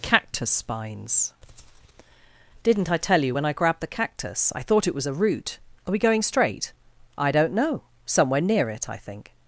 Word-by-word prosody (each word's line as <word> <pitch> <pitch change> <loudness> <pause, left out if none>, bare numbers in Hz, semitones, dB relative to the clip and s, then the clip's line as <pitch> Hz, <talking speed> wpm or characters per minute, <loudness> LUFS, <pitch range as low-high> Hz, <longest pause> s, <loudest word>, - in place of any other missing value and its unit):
"Cactus - - +2
spines. 110 - -1 1.3
Didn't 200 -7 +2
I 170 - +3
tell 170 -1 +3
you 130 -1 -1
when 140 +2 -2
I 150 - +1
grabbed 165 +1 +1
the 160 - -5
cactus? 225 +6 -2
I - - -6
thought 215 -3 +3
it - - 0
was 140 0 -3
a 140 - -3
root. 205 +8 -1 0.3
Are - - -4
we 210 - +1
going 225 -1 +3
straight?" - - +1 0.4
"I 145 0 +1
don't 150 +4 +3
know. 270 +6 0 0.2
Somewhere 135 +1 +3
near 200 - +2
it, 110 +1 -6
I - - -7
think. 100 0 -15
165 Hz, 185 wpm, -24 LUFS, 135-210 Hz, 1.3 s, I